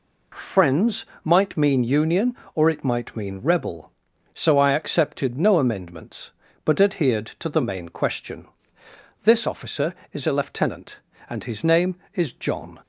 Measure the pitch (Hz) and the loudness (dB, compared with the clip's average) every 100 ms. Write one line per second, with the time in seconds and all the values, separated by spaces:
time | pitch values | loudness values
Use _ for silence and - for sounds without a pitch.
0 | _ _ _ - - 196 156 139 226 - | _ _ _ -18 0 2 4 4 0 -2
1 | - - 160 175 202 - 147 131 120 143 | -12 -10 2 2 2 0 2 2 2 0
2 | 160 175 247 247 - - 160 156 131 120 | 2 0 0 -4 -10 0 2 2 -2 -2
3 | 120 117 98 95 123 175 113 85 - _ | -4 -8 -6 -4 -2 -2 -2 -10 -16 _
4 | _ _ _ - - 143 139 143 - - | _ _ _ -2 2 4 4 2 0 0
5 | 143 - 135 123 196 185 127 101 87 85 | 0 -2 -4 0 2 4 2 -2 -8 -12
6 | - - - _ _ _ - 151 196 - | -14 -18 -20 _ _ _ -2 2 2 2
7 | 139 110 110 - 160 151 117 92 85 - | 0 0 -4 -10 -2 -2 -2 -6 -10 -4
8 | 127 - - 78 - _ _ _ - - | -4 -4 -10 -14 -14 _ _ _ -20 -20
9 | - _ - 233 135 - - - 151 - | -20 _ 2 2 0 -6 -10 -4 -6 -6
10 | - 147 139 143 - - 147 82 - - | -14 -6 -2 -2 -4 -2 -2 -2 -14 -20
11 | _ _ - 117 123 107 165 165 180 180 | _ _ -10 -8 -6 -2 2 2 2 -6
12 | _ - 151 - - 85 73 87 | _ -4 -4 -4 -6 -4 -8 -18